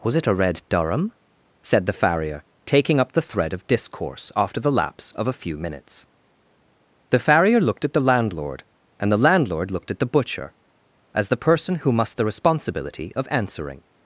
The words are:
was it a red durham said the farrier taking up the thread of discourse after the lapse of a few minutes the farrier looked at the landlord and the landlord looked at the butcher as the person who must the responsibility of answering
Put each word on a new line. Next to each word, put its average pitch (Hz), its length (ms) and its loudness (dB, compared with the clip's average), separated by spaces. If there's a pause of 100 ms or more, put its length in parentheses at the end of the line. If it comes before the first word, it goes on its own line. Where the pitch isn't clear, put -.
was 117 120 0
it 160 120 2
a 107 60 4
red 92 340 0
durham 98 460 0 (480)
said 101 240 2
the 98 80 -2
farrier 80 500 0 (220)
taking 143 340 4
up 127 120 0
the 160 100 0
thread 85 320 -2
of 90 140 -10
discourse - 680 -4
after 104 240 0
the 139 120 0
lapse 87 400 -2
of 110 160 -4
a 127 120 -6
few 80 180 -6
minutes 76 500 -10 (1040)
the 123 80 4
farrier 185 420 4
looked 123 240 0
at 147 80 -2
the 135 140 2
landlord 90 560 0 (360)
and 104 120 2
the 104 120 4
landlord 104 460 2
looked 92 220 -6
at 98 80 -6
the 127 120 0
butcher 117 420 -2 (600)
as 101 140 0
the - 100 0
person 165 380 0
who 143 160 0
must 113 260 0
the 113 80 0
responsibility 98 920 -2
of 135 140 -4
answering 80 540 -6 (220)